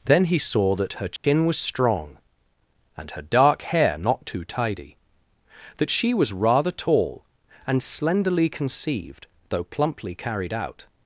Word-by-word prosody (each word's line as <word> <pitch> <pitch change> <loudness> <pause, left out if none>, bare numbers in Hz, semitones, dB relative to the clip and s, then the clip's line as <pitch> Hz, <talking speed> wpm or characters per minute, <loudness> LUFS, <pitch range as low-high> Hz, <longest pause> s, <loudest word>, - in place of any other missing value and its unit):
Then 145 +7 +6
he 175 0 +2
saw 100 -9 +2
that 100 0 -3
her 95 - -6
chin 145 - +1
was 165 -1 +1
strong, 95 - 0 0.8
and - - -12
her - - -10
dark 130 - +4
hair 165 -2 +1
not - - -1
too 90 - -6
tidy; 105 0 -5 0.8
that 150 - 0
she 240 +1 +3
was 115 - +1
rather 115 - +2
tall, - - 0 0.4
and 130 -1 +1
slenderly 175 0 +1
conceived 140 - -4 0.2
though 85 - -3
plumply 130 - -4
carried 100 -5 -5
out. - - -7
130 Hz, 145 wpm, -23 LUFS, 100-160 Hz, 0.8 s, Then